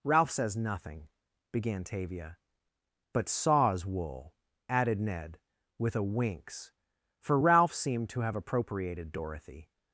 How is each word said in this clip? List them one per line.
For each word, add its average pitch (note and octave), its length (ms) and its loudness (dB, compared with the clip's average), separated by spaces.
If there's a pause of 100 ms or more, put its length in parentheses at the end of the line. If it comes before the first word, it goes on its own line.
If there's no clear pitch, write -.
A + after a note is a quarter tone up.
"Ralph D3+ 280 4
says A2 260 -2
nothing" F#2 520 -6 (420)
began G#2+ 320 -2
Tavia. F2 540 -8 (760)
"But - 160 0
saws A#2+ 560 4
wool," D#2+ 500 -6 (340)
added A#2+ 320 2
Ned, E2+ 380 -4 (380)
with A#2 200 0
a G#2 60 0
winks, G2+ 720 -4 (480)
for C#3+ 180 2
Ralph E3+ 380 6
seemed A#2 360 -4
to B2 100 -4
have A2+ 160 0
appropriated F#2 760 -4
Dorothy. D#2 560 -10 (240)